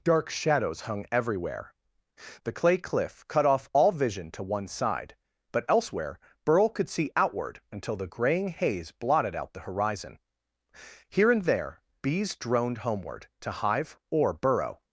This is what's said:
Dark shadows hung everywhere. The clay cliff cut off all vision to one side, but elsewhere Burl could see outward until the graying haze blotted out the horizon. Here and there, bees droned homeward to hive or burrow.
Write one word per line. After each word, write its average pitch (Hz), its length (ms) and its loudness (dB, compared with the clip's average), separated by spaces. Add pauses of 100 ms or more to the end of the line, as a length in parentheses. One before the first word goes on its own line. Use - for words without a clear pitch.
Dark 160 280 2
shadows 120 500 0
hung 104 300 -6
everywhere. 95 640 -2 (680)
The 117 80 -6
clay 175 260 2
cliff 120 500 -4
cut 151 180 2
off 135 280 2
all 165 180 6
vision 101 420 -2
to 104 100 -10
one 98 260 -4
side, 92 480 -4 (340)
but 117 160 0
elsewhere 98 540 0 (240)
Burl 185 240 6
could 202 200 -2
see 156 280 -2
outward 98 440 -2 (120)
until 107 240 -6
the 92 100 -6
graying 151 420 -2
haze 107 440 -4
blotted 120 420 0
out 76 180 -6
the 87 80 -14
horizon. 98 580 -4 (920)
Here 214 240 4
and 214 100 2
there, 95 380 0 (200)
bees 180 360 -2
droned 120 420 0
homeward 95 480 -6 (140)
to 107 100 -6
hive 110 480 -2 (100)
or 143 240 2
burrow. 82 480 0 (120)